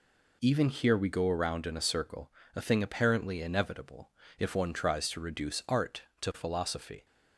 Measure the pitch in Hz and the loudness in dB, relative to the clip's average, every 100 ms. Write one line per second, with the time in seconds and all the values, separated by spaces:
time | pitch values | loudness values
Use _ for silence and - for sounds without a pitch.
0 | _ _ _ _ 123 143 143 139 120 107 | _ _ _ _ 2 4 2 4 4 6
1 | 95 90 92 87 85 82 82 80 - 82 | 4 2 2 2 0 0 -4 -2 -2 -2
2 | 78 - - - - - - 110 101 - | -4 -10 -14 -20 -12 -10 0 0 0 2
3 | 117 113 90 90 82 92 101 - 73 62 | 4 4 -2 -4 0 0 0 -4 -14 -16
4 | - _ - - 98 98 87 82 87 76 | -18 _ -20 -4 -2 0 -2 0 0 0
5 | - - 82 76 73 - - 127 90 - | -2 -4 -6 -4 -4 -6 -2 0 0 -6
6 | - _ - - 85 87 90 - - 50 | -18 _ -6 -4 -4 -2 -2 -6 -10 -16
7 | _ _ _ | _ _ _